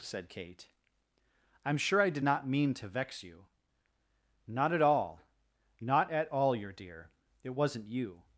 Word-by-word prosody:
said 95 -6 -9
Kate. 90 -3 -14 1.0
"I'm 145 +2 0
sure 190 +8 +4
I 200 - +5
did 145 -5 -3
not 140 0 +2
mean 140 +1 +2
to 110 - -11
vex 130 +3 -6
you." 90 +1 -20 1.0
"Not 135 +9 0
at 175 - +2
all, 150 -1 +3 0.6
not 135 +7 +3
at 155 0 -1
all, 135 -3 +2
your 100 -3 -8
dear. 85 -4 -17 0.3
It 130 - -8
wasn't 130 -5 -2
you." 110 -7 -6
130 Hz, 160 wpm, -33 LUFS, 100-145 Hz, 1.0 s, I